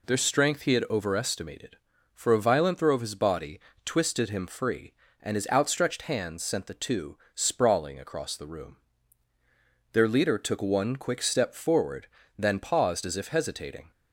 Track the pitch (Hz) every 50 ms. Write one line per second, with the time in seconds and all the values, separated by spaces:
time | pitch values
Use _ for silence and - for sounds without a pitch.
0 | _ - 123 135 - - - - 139 147 151 - - 139 127 120 104 - 110 107
1 | 98 101 95 101 123 - - - - 82 - - - - - _ _ _ _ _
2 | _ _ _ - - 123 113 107 101 117 123 147 170 185 180 - 165 156 139 123
3 | 120 110 104 98 110 101 90 82 76 73 76 - _ - _ _ _ - - 165
4 | 165 - - - 117 95 104 95 92 - - - 131 123 85 - - - _ _
5 | _ _ _ _ - 104 107 104 98 - - 139 147 - - - 180 160 - -
6 | - - 147 113 92 85 80 85 - - - 117 - - - _ - - 127 95
7 | 76 73 - _ _ _ _ - - - - - 127 113 101 87 76 71 69 65
8 | - - - 80 71 - - - 76 73 82 78 65 - - _ _ _ _ _
9 | _ _ _ _ _ _ _ _ _ _ _ _ _ _ _ _ _ _ - 113
10 | 113 110 110 135 180 170 117 101 - - 107 - 101 98 98 98 98 117 131 135
11 | - - - - - - - 127 120 - - - - 156 165 151 90 71 69 65
12 | - _ _ _ _ _ _ - 98 104 101 98 - - 170 165 127 90 87 -
13 | - 92 85 98 98 - 151 160 151 - - - 78 71 69 - - - _ _
14 | _ _